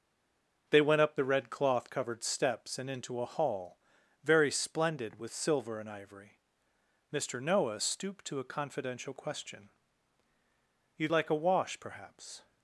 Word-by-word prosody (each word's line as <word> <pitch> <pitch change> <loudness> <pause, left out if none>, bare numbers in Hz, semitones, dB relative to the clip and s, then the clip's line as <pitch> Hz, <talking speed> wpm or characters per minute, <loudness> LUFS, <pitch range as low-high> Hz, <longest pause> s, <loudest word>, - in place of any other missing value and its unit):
They 150 - +9
went 155 +1 +6
up 150 0 +3
the 145 - +1
red 135 0 +1
cloth 130 -4 +1
covered 120 -4 -5
steps - - 0
and 130 +1 -7
into 125 -2 -7
a 120 - -2
hall, 100 - -3 0.5
very 155 -1 +7
splendid 145 -9 -1
with 115 0 -10
silver 115 -5 -1
and 110 - -11
ivory. 100 0 -16 0.7
Mister 140 -4 -3
Noah 160 - +1
stooped 195 - -2
to 145 -4 -4
a 130 - -6
confidential 140 -2 -6
question. 125 -7 -9 1.3
'You'd 155 +1 -1
like 160 -1 +3
a 155 -1 +2
wash, 180 0 +2
perhaps?' - - -14
135 Hz, 140 wpm, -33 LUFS, 115-155 Hz, 1.3 s, They